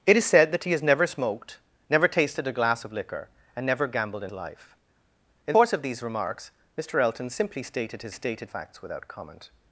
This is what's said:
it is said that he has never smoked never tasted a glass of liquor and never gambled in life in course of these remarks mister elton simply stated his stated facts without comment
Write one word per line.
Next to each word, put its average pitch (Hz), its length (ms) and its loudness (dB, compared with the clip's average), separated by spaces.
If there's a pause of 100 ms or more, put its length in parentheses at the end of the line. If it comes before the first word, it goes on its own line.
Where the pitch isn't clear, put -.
it 208 100 8
is 220 80 2
said 156 260 8
that 170 120 -4
he 180 80 -2
has 156 100 0
never 147 240 4
smoked 120 540 -6 (280)
never 156 200 4
tasted 147 400 0
a 131 40 -4
glass 117 320 0
of 107 80 -12
liquor 95 380 -8 (260)
and 127 120 -4
never 131 180 0
gambled 107 380 -6
in 92 80 -10
life 92 440 -12 (720)
in 151 80 -2
course 220 200 6
of 160 80 -2
these 127 200 -6
remarks 110 500 -6 (260)
mister 156 240 0
elton 123 280 2
simply 202 320 -4
stated 117 400 -6
his 104 140 -10
stated 113 400 -8
facts - 400 -12
without 82 240 -10
comment 82 460 -16 (180)